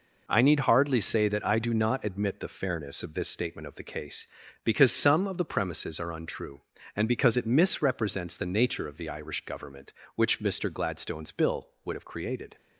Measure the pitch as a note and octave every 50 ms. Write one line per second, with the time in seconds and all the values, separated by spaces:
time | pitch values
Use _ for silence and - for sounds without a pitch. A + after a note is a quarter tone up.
0 | _ _ _ _ _ - - A2 B2 C#3+ D3+ C#3 B2+ - A#2 B2+ C#3+ C#3+ C3+ A#2
1 | - - - A2 G#2+ G#2 G2+ G#2 - F#2+ G#2+ A2+ A2 A#2 A2+ A2 A2 A2 B2+ C3+
2 | - G#2 F#2 G2 G#2 G2+ - _ F2 E2 - - - F#2+ F2 E2 D2 C#2 - -
3 | - D#2+ D#2 F#2 F2 - - - F2 E2 - D#2+ D#2 D2 - - D2+ - - E2
4 | D2+ C#2+ - - - _ - - - - - _ _ A#2 G#2+ - C#3 A2+ - -
5 | - C#3+ D3 E3+ G3 G3 F#3+ F3 E3+ _ - A#2+ G2 F#2 E2 - - F2 D#2 -
6 | E2+ E2+ E2 D#2+ E2 - - - F2 D2+ C#2 C#2 _ _ _ - - - _ G#2
7 | A2 A2 A#2+ - - B2 G#2+ B2 - A2+ A#2+ D3 F3+ F#3+ - - D3+ C3+ - -
8 | A2+ G2 - G2 F2 E2+ - - F#2+ F2+ F#2 G#2+ B2 B2 - - E2 D2+ C#2+ -
9 | E2+ D#2 D2 D#2 D2+ D#2 D#2 - _ - C#2+ C#2+ D2 C#2+ C#2 C#2 C#2 - _ -
10 | - - _ - A2+ - - - G#2 G2+ F#2 - - F#2+ E2 - F2 E2 E2 -
11 | - - E2 D#2 D#2 - - - D#3+ B2+ D#2+ C#2 - _ _ _ _ F2+ E2+ D2+
12 | - - - E2+ E2 G#2+ B2+ G#2 C2+ - - _ _ _ _